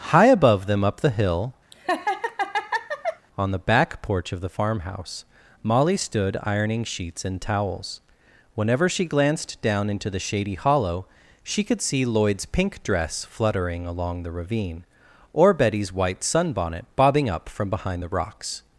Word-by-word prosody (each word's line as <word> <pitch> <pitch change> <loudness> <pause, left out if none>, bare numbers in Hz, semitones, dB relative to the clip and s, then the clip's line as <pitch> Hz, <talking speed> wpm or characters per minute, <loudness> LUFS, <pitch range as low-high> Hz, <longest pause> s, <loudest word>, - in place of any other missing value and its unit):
High 220 - +8
above 110 - +7
them, 100 0 +1
up 100 +1 0
the 155 - +4
hill, 110 - -1 1.8
on 100 -1 -1
the 95 - -2
back 90 - +3
porch 95 -2 -3
of 95 - -7
the 95 - -5
farmhouse, 95 -2 -5 0.4
Molly 135 - +4
stood 105 - -1
ironing 105 +2 -1
sheets 90 -6 -6
and 95 -1 -5
towels. 100 -2 -4 0.5
Whenever 120 +11 +2
she 185 +1 0
glanced 150 0 0
down 105 -2 +1
into 100 0 -3
the 95 -2 -5
shady 100 0 -3
hollow, 95 -8 +1 0.4
she 210 - -1
could 240 +4 -1
see 135 -2 +1
Lloyd's 105 -5 +1
pink 185 +1 -1
dress 80 -3 -2
fluttering 90 -6 -2
along 85 0 -5
the 85 - -8
ravine, 85 0 -5 0.5
or 205 - +8
Betty's 105 - +1
white 95 +1 -2
sunbonnet 120 - 0
bobbing 140 0 +5
up - - -5
from 105 -2 -5
behind 90 -2 -4
the 90 - -8
rocks. - - -5
105 Hz, 150 wpm, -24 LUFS, 90-125 Hz, 1.8 s, High